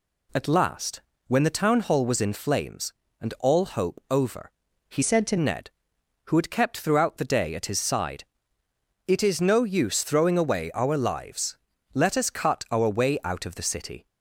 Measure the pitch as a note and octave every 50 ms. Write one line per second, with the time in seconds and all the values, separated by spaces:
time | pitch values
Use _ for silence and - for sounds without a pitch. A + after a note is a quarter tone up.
0 | _ _ _ _ _ _ - B2 - - D3+ F#3 D3+ E2+ - - - - - -
1 | _ _ _ _ _ _ B2 C3+ D3 D#3+ - - F#3+ G#3+ A#3+ A#3+ G3 - E3 C#3
2 | B2+ A#2 B2 - A2 G2+ G#2 - - D3 D3 A2 D2+ B1 G1+ - - - _ _
3 | _ _ _ _ - A2+ - _ - B2+ D3+ F3 F#3+ - - A#2 F#2+ F2 - -
4 | _ _ C3 C#3 C3+ A2+ - - - - _ _ _ _ _ _ _ _ - -
5 | C3 - A3+ A3+ G#3+ - G#3+ F3 D#3 A#2 D#2+ A#1 - - _ _ _ _ _ _
6 | _ _ _ _ _ - - E3 E3+ - - - A#3+ A3 - - - D#3 D3 D3
7 | E3 D#3 _ - D3+ - C#3 A#2 F2+ D#2 D#2+ E2 - - G2+ - - - C3+ A2+
8 | F2+ C#2+ C2+ - - _ _ _ _ _ _ _ _ _ _ _ _ _ _ _
9 | _ - F#3+ F#3+ G#3+ G3+ F3 D3+ F3 F#3 G#3 A#3 B3+ G3+ F#3 F#3+ B2+ G2 - -
10 | - - C#3+ D3+ E3 F3+ F3 F3 E3 C#3 A2 F2 D#2+ E2 - A2 A#2+ C#3 D#3 C#3+
11 | A#2+ G#2 E2+ C2+ B1 G1+ - - - - - _ _ _ _ _ _ _ _ C3
12 | D#3 G3 - F3+ - - _ - - D#3+ - - - _ A#2+ A2+ A2+ A2 G2+ A2
13 | B2 C3+ D3 - - F2+ F2+ F2+ - F#2 E2 - - - - E2 - - C2 B1
14 | _ _ _ _